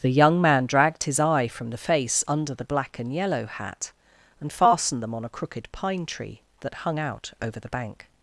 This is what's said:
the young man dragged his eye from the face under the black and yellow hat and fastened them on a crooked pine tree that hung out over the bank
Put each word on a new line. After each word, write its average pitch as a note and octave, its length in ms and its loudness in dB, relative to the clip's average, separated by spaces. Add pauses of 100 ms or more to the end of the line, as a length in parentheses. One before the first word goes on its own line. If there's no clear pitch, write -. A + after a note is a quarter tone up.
the B2+ 80 2
young D3+ 320 6
man C#3+ 240 6
dragged C#3+ 380 2
his C#3+ 160 -2
eye D3+ 280 2
from A#2 220 -8
the A#2 80 -6
face C#3+ 500 0
under D3 280 -2
the B2 100 -8
black C#3+ 340 -4
and A#2+ 140 -6
yellow D#3+ 340 -2
hat - 440 -10 (500)
and D3 100 -6
fastened E3 520 4
them A2+ 120 -6
on A2+ 100 -8
a A2+ 40 -10
crooked - 440 -10
pine F#3+ 320 -4
tree G#2+ 360 -10 (200)
that - 140 -8
hung D#3 240 -4
out C#3+ 420 -6
over A2+ 180 -6
the - 100 -14
bank A#2+ 400 -8 (140)